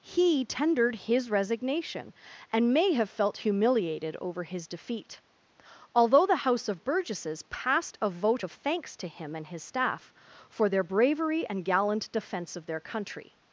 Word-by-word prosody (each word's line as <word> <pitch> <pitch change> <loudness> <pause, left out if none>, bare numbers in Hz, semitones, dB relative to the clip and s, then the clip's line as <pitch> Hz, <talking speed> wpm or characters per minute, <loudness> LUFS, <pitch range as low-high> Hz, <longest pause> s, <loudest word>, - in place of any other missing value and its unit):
He 345 -6 +3
tendered 245 -3 +2
his 235 +4 0
resignation, 230 +10 -2 0.4
and 235 +2 +4
may 345 +5 +5
have 225 -7 +1
felt 205 -1 0
humiliated 200 -7 +1
over 180 0 -6
his 175 -1 -8
defeat; 215 +7 -9 0.7
although 245 +7 +7
the 380 -2 +4
House 245 -3 +1
of 200 -3 -4
Burgesses 220 - -3
passed 285 +6 -1
a 210 - +2
vote 210 +6 0
of 185 -3 -6
thanks 310 - -4
to 180 - -7
him 160 -1 -11
and 155 -1 -9
his 165 -1 -11
staff, 255 +6 -2 0.4
"for 215 -2 +2
their 195 -1 +2
bravery 300 - +2
and 195 -4 -5
gallant 200 +3 +1
defense 195 -6 -5
of 175 -3 -11
their 160 -1 -5
country." 205 +5 -9
220 Hz, 160 wpm, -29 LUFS, 185-260 Hz, 0.7 s, although